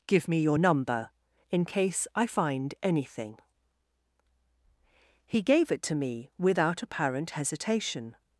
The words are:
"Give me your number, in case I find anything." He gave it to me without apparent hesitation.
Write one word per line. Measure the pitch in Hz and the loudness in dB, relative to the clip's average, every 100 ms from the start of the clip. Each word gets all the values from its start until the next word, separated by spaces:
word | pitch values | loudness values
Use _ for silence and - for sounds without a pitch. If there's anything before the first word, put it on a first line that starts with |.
| - | 2
"Give | 190 - | 2 2
me | 165 | 2
your | 156 151 | 4 4
number, | 180 151 127 120 113 _ _ _ _ | 4 4 0 -4 -6 _ _ _ _
in | 180 | -2
case | 175 202 190 170 - | 0 0 -2 -2 -6
I | - | -2
find | 233 - 156 135 139 - | 0 0 0 -2 -4 -4
anything." | 196 160 135 - 107 110 _ _ _ _ _ _ _ _ _ _ _ _ _ _ _ _ _ _ _ | 0 0 -2 -10 -12 -12 _ _ _ _ _ _ _ _ _ _ _ _ _ _ _ _ _ _ _
He | 233 | -2
gave | 180 - 220 | 4 4 4
it | 139 | -2
to | - 151 | -2 -2
me | 135 117 123 - | -2 -6 -12 0
without | 180 180 160 170 | 2 4 2 0
apparent | 240 - 143 131 165 | -8 -2 -2 -2 -6
hesitation. | 151 143 151 - 220 - 135 117 117 _ | -4 -6 -4 -2 -2 -2 -8 -12 -16 _